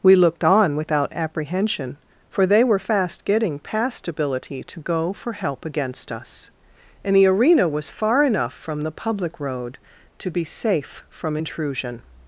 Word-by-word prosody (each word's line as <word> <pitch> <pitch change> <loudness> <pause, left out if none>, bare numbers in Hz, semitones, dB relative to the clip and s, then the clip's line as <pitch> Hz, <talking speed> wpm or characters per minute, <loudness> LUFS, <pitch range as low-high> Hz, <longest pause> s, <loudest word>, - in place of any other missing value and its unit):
We 190 0 +10
looked 170 -2 +4
on 190 -6 +5
without 150 -1 0
apprehension, 160 - -2 0.3
for 190 -1 +2
they 210 +4 +6
were 220 -6 +3
fast 190 -5 -1
getting 200 -8 +1
past 225 - -2
ability 140 -4 -3
to 170 - -12
go 165 +2 -1
for 235 +3 -7
help 140 - -5
against 145 -5 -4
us, - - -7 0.5
and 195 0 +1
the 195 0 +8
arena 210 - +5
was 150 -1 -3
far 230 +7 +3
enough 205 - +1
from 150 -2 -6
the 155 +1 -3
public 185 -2 -4
road 130 -3 -5 0.4
to 185 - -5
be 170 +1 -1
safe 165 - -2
from 155 -2 -5
intrusion. 140 -6 -4
165 Hz, 160 wpm, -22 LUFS, 145-200 Hz, 0.5 s, We